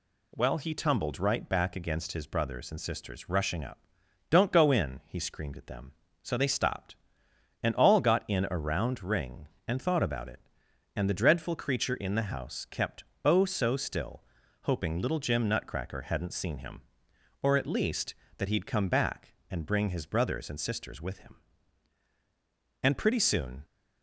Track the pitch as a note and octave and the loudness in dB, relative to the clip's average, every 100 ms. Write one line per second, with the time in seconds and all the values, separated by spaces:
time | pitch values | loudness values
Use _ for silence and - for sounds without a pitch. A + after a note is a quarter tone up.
0 | _ _ _ - B2 D#3 E3 D3+ D#3 B2+ | _ _ _ 0 0 0 -4 -2 0 2
1 | D#2 - G2+ A2+ - F2+ F2+ F#2+ E2+ D#2+ | 0 0 0 0 0 0 0 -2 -2 -2
2 | - D#2+ D#2 E2+ C#2+ B1 - D#2+ - D2+ | -2 -6 -2 -2 -2 -6 -8 -8 -6 -8
3 | - B1 - F#2+ - E2+ B1+ - _ _ | -8 -12 -2 0 0 -4 -6 -12 _ _
4 | _ _ _ E3+ G3+ E3+ D3+ B2 C#2+ C2 | _ _ _ 4 6 6 6 6 2 -4
5 | _ F2+ - - D2 C2+ - B1 C2 - | _ -6 -6 -6 -8 -8 -10 -12 -14 -20
6 | _ _ - A#2+ C#3 - - - - - | _ _ -4 0 0 2 0 -2 -12 -20
7 | _ _ _ _ _ _ A#2 A2+ D3+ G#3 | _ _ _ _ _ _ -2 6 6 6
8 | A#2 A2+ - F#2+ G2 F2 D2+ D#2+ A#2 C3 | 4 2 2 0 0 -2 0 0 0 -2
9 | F2+ G#2 B1+ B1 D2 _ - B2+ - F3+ | -2 -2 -2 -10 -16 _ -6 -2 0 2
10 | F2+ C2 B1 C2 _ _ _ _ _ - | 0 -2 -6 -14 _ _ _ _ _ -2
11 | G2 G2 B2 E3+ F3 E3 - B2 - B2 | 0 4 4 4 0 -4 -2 -2 -2 -2
12 | F#2+ G#2 G#2 C#2 B1+ - - - G2+ - | 0 -2 -2 -6 -8 -10 -10 -2 -2 -4
13 | - _ C#3+ F3+ F#3+ - A#2+ C3+ - - | -20 _ 4 4 2 0 0 0 -2 -4
14 | A#1 - _ _ _ _ - C3 E2 E2 | -4 -10 _ _ _ _ -2 0 0 0
15 | B2 D#3 C3 A#2+ G#2+ G#2+ - C#2 A#1+ C#2 | 0 -2 0 0 2 0 -2 -6 -4 -8
16 | - D#2 F2 - F2+ C#2 B1+ G1+ _ _ | -2 -2 -2 -4 -4 -4 -8 -12 _ _
17 | _ _ _ _ C#3 C#3 - G#3 E2+ - | _ _ _ _ 2 2 2 -2 0 -2
18 | - - _ - G2 G#2+ - A2 F#2+ C3 | -8 -12 _ -6 0 0 0 0 2 2
19 | F#2+ - - _ _ F2 D#2 G#2 G#2 F2+ | 0 -4 -14 _ _ -4 0 2 2 -2
20 | D2 A2 A#2+ A#1+ - D2 - A2+ - A1+ | -2 0 0 -2 -6 -6 -6 -6 -8 -8
21 | F2+ F#2 - - _ _ _ _ _ _ | -8 -8 -14 -20 _ _ _ _ _ _
22 | _ _ _ _ _ _ _ _ C3+ C3+ | _ _ _ _ _ _ _ _ 0 2
23 | G#3+ A#3 - F2+ C2 C2 - _ _ _ | 2 2 2 0 -2 -8 -14 _ _ _